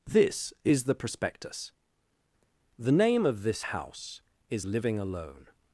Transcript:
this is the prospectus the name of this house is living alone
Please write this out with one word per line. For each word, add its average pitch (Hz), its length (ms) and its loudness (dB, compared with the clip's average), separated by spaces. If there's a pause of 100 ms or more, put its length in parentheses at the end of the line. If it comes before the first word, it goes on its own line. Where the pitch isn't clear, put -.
this - 440 2 (140)
is 139 200 4
the 131 100 2
prospectus - 760 -8 (1040)
the 120 140 0
name 220 340 4
of 110 180 0
this 110 200 -2
house - 600 -10 (280)
is 98 180 -4
living 110 360 -2
alone 82 480 -8 (260)